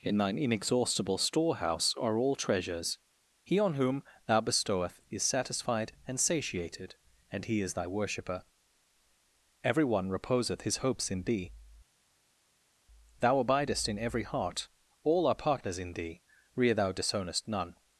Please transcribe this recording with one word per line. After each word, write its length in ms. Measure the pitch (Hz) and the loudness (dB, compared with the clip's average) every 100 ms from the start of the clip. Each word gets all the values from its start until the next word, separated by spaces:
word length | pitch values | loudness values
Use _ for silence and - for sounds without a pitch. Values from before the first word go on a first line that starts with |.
In 160 | 113 104 | 2 2
Thine 200 | 98 123 | 2 2
inexhaustible 800 | 135 110 - 123 117 - 95 95 | 0 0 2 2 2 0 0 0
storehouse 720 | - 156 165 110 85 82 - | 2 2 2 2 0 2 0
are 220 | - 117 110 | 0 0 2
all 180 | 131 | 2
treasures. 640 | 135 - 98 90 85 85 - _ _ _ _ | 0 0 0 0 -4 -4 -6 _ _ _ _
He 160 | - 185 | -2 2
on 160 | 208 | 2
whom 280 | 139 127 135 - - - | 2 2 0 -6 -16 2
Thou 140 | 110 | 2
bestoweth 580 | 117 - - 95 87 - _ | 4 0 0 0 0 -6 _
is 140 | 107 | -4
satisfied 680 | - 135 127 131 - 113 110 - - | 0 0 -2 -4 -2 -2 -2 -8 -8
and 120 | 131 | -2
satiated, 760 | - 165 - 90 85 - 92 - _ _ _ | 0 0 -2 -4 -6 -8 -14 -16 _ _ _
and 140 | 98 | -6
he 160 | 90 110 | 0 0
is 120 | 92 | 0
Thy 140 | 87 87 | -2 -4
worshipper. 560 | 101 101 - - 90 - _ _ _ _ _ _ _ _ _ _ _ | -2 -2 -4 -6 -8 -10 _ _ _ _ _ _ _ _ _ _ _
Every 200 | 123 120 | 0 2
one 260 | 139 104 92 | 2 2 0
reposeth 540 | 95 - 127 110 90 | -4 0 0 0 -2
his 160 | 110 - | -2 -2
hopes 340 | 131 120 - | -2 -2 -4
in 120 | 92 | -4
Thee. 280 | 90 110 90 - - - - _ _ _ _ _ _ _ _ _ _ - - - | -2 -2 -4 -14 -20 -20 -20 _ _ _ _ _ _ _ _ _ _ -20 -20 -2
Thou 180 | 120 135 | 2 2
abidest 500 | 120 135 143 107 - | 2 2 2 -2 -2
in 100 | 101 | -4
every 260 | 117 117 | -2 -4
heart, 440 | 101 139 90 - - _ _ _ | -4 -2 -2 -4 -10 _ _ _
All 240 | 151 175 151 | 2 4 2
are 80 | 113 | 2
partners 420 | 151 135 101 90 | 0 0 -2 -6
in 160 | 90 | -6
Thee; 280 | 87 85 82 _ _ _ - | -6 -6 -8 _ _ _ 2
rear 180 | 123 | 4
Thou 180 | 107 98 | 4 2
disownest 540 | 95 - 107 90 - - | 0 -2 -2 -4 -6 -2
none. 300 | 104 87 87 _ | -4 -4 -10 _